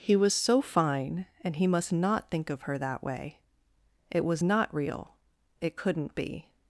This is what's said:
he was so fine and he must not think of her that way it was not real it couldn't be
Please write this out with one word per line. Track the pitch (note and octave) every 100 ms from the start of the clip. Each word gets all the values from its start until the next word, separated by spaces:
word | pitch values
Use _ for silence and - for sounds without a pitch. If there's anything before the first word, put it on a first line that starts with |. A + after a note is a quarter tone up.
he | -
was | G3+ G3+
so | - - B3
fine | C4+ F3 D#3+ C#3 C3+ E3 F#3+ _
and | F3+ D3+
he | F#3
must | F3 -
not | E3+ F#3+ A3 -
think | E3 D#3
of | C#3
her | - C#3
that | C3+ C3
way | - B2+ D3+ - _ _ _ _ _ _ _
it | F3
was | E3 E3
not | F3 G#3+ -
real | D3+ C#3+ - - _ _ _ _ _
it | E3+
couldn't | - G3 D#3 D3
be | - - D3 - _